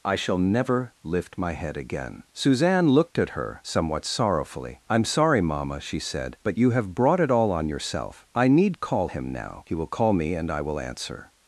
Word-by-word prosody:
I - - +1
shall 90 - -1
never 125 +6 +1
lift 85 +2 -4
my - - -3
head - - -7
again." 65 -4 -8
Suzanne 170 +5 +4
looked 155 +5 +4
at - - 0
her - - -7
somewhat 80 -2 -2
sorrowfully. 60 +1 -2
"I'm 115 0 +3
sorry, 155 +5 +4
mama," 70 -3 -3
she - - -6
said, 65 -1 -6
"but - - -2
you 125 +2 +5
have 110 -8 -1
brought 155 +9 +4
it 155 -5 +3
all 115 -4 +4
on 80 -3 -1
yourself. 70 -3 -6
I 120 +2 +4
need 170 +6 +5
call - - -1
him 65 0 -7
now. 65 - -10
He - - -5
will 80 -1 -4
call 110 +4 +1
me 90 -2 0
and 85 -1 -4
I 75 - -3
will 75 +1 -4
answer. 65 -2 -9
95 Hz, 205 wpm, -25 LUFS, -, -, you